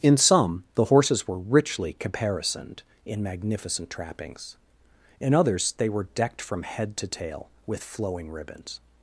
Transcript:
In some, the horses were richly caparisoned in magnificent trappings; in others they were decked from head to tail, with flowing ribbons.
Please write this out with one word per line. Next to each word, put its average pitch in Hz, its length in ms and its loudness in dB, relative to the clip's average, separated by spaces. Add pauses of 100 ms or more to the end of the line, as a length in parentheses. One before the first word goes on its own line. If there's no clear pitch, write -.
In 143 160 8
some, 95 460 4 (100)
the 117 120 4
horses 135 420 6
were 92 100 -6
richly 98 560 0
caparisoned - 880 -4 (240)
in 107 160 -6
magnificent 95 720 -4
trappings; - 680 -12 (640)
in 135 160 2
others 131 380 2
they 110 160 0
were 104 160 -2
decked - 360 -2
from 87 220 -8
head 110 340 -6
to - 100 -6
tail, 78 440 -10 (160)
with 107 160 -4
flowing 87 480 -6
ribbons. - 500 -12 (220)